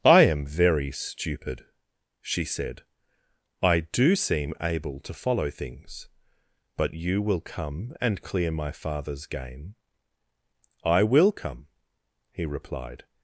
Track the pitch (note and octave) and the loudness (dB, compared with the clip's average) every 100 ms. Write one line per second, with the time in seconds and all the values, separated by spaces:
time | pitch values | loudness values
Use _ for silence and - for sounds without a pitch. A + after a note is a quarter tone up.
0 | - F3+ B2 D2 C#2 D#2 F2 D#2 C#2 - | 8 8 8 4 -2 4 4 4 -2 -6
1 | - - E2 C#2+ - B1+ - _ _ _ | -12 -8 -6 -6 -6 -10 -12 _ _ _
2 | _ _ - - D#2+ - C2 - _ _ | _ _ -6 -4 -4 -4 -6 -8 _ _
3 | _ _ _ _ _ _ F#2 E2+ D#2+ - | _ _ _ _ _ _ 4 4 0 2
4 | C#3 G3 - D#2 D2 - E2+ E2 D2+ C2+ | 4 4 0 -2 -2 -4 -4 -2 -4 -10
5 | - - B2+ A#2 D2 - C2 B1+ - - | -12 -6 -2 0 -2 -4 -10 -10 -16 -18
6 | - _ _ _ _ _ _ - D#2 E2 | -18 _ _ _ _ _ _ -4 -4 -2
7 | F2 G2 G#2 F2+ - - D2+ D2 A#2 - | -2 0 0 -2 -2 -8 -6 -6 -8 -4
8 | A#2+ G2+ - F#2+ E2+ D#2+ D2 - D#2+ D2 | -4 -4 -4 -2 0 -2 -6 -6 -6 -6
9 | D2 C#2 - C#2+ B1+ B1+ E2 - _ _ | -6 -10 -8 -10 -10 -12 -14 -16 _ _
10 | _ _ _ _ _ _ _ _ E2+ F2+ | _ _ _ _ _ _ _ _ 2 2
11 | G#2+ C3+ G3 - D2 B1 C#2+ _ _ _ | 4 4 4 0 -10 -10 -18 _ _ _
12 | _ _ _ - D#2+ C#2+ - C#2 A#1+ A#1+ | _ _ _ -6 -4 -4 -8 -10 -10 -14
13 | - _ | -20 _